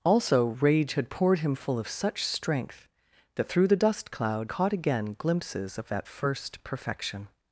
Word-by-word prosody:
Also, 165 - +5
rage 145 +5 +3
had 140 -5 -2
poured 185 -1 +3
him 155 -3 0
full 135 -1 -3
of 110 -2 -4
such 205 +2 -2
strength - - -3 0.5
that - - -1
through 185 +1 +4
the 200 - +7
dust 215 +2 +1
cloud 110 -1 -3
caught 185 - 0
again 125 - -1
glimpses 160 - -3
of 110 - -8
that 100 -1 -4
first 140 -2 -4
perfection. 100 0 -6
140 Hz, 170 wpm, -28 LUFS, 110-180 Hz, 0.5 s, the